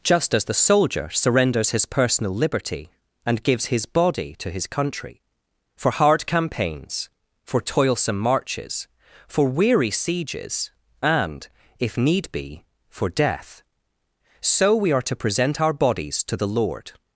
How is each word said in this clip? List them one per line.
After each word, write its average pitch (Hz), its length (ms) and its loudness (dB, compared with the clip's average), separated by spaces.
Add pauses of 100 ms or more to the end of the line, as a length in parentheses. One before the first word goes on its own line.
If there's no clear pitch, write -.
Just 175 300 2
as 110 120 0
the 110 80 -4
soldier 160 580 2
surrenders 123 600 2
his 113 140 0
personal 117 480 0
liberty, 104 580 -4 (340)
and 117 180 0
gives 127 240 0
his 117 180 -2
body 160 540 0
to - 100 -8
his 87 160 -6
country, - 560 -6 (540)
for - 160 2
hard 151 340 4
campaigns, 107 840 -4 (340)
for - 180 -2
toilsome 127 560 0
marches, - 680 -4 (400)
for 143 200 2
weary 151 440 2
sieges, - 800 -6 (320)
and, 110 440 0 (320)
if 117 180 -2
need 160 340 0
be, 71 320 -10 (260)
for - 200 -4
death, - 520 -2 (800)
so 202 340 2
we 202 160 2
are 131 120 2
to - 120 -4
present 127 460 0
our 156 120 2
bodies 107 500 0
to - 120 -2
the 107 120 -2
Lord. 101 460 -2 (220)